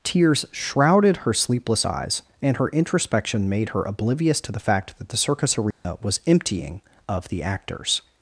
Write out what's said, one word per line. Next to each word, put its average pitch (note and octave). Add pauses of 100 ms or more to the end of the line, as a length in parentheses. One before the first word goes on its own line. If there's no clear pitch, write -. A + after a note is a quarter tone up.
Tears E3
shrouded F3+
her -
sleepless B2
eyes, - (200)
and C3+
her C3
introspection -
made G#2
her -
oblivious C3
to -
the G#2
fact -
that -
the -
circus -
arena G#2
was G2+
emptying G#2+ (280)
of F#2
the F2+
actors. - (200)